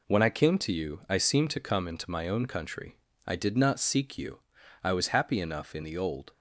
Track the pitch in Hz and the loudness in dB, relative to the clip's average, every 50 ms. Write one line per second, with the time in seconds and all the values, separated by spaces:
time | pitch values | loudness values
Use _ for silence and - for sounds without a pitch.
0 | _ _ 98 104 110 113 - - 151 156 185 190 - - 90 80 78 76 73 - | _ _ 4 6 6 4 6 6 4 6 6 4 0 -2 -2 -2 -2 -4 -8 -10
1 | - - 98 92 - - - 139 156 147 - - - - 110 95 90 85 82 82 | -4 0 0 2 2 4 2 2 2 2 -2 -6 -2 -2 -2 0 0 -2 -6 -8
2 | - - 90 82 82 87 98 117 127 131 - 90 78 - - - - - - _ | -6 -6 -4 -4 -2 -2 -2 -2 -2 -2 -4 -6 -6 -6 -10 -12 -12 -14 -16 _
3 | _ _ _ _ _ - 90 87 - 101 101 123 135 139 131 - - - - 139 | _ _ _ _ _ -6 -6 -2 -2 0 2 4 4 4 2 0 -2 0 0 0
4 | 139 - - - 82 - - - _ _ _ - - - - _ - 90 95 90 | -2 -2 -10 -10 -10 -10 -10 -14 _ _ _ -20 -20 -20 -18 _ -2 0 0 0
5 | 87 - - 127 151 - 131 101 87 82 78 73 73 - - 78 78 78 80 87 | 0 2 0 0 0 0 -2 -2 -2 -4 -6 -8 -8 -8 -10 -10 -8 -6 -6 -4
6 | 95 90 71 67 69 - _ _ | -4 -4 -4 -6 -10 -16 _ _